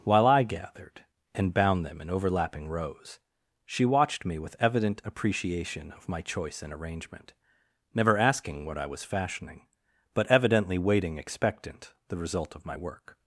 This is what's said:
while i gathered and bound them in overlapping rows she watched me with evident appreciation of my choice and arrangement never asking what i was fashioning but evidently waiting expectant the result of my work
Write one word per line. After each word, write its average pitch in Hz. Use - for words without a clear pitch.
while 107
i 139
gathered -
and 95
bound 95
them 78
in 78
overlapping 90
rows 80
she -
watched 139
me 82
with 80
evident 117
appreciation 87
of -
my 82
choice -
and 76
arrangement 82
never 110
asking 87
what 76
i 71
was 69
fashioning 87
but 107
evidently 110
waiting 90
expectant -
the 90
result 85
of 82
my 73
work -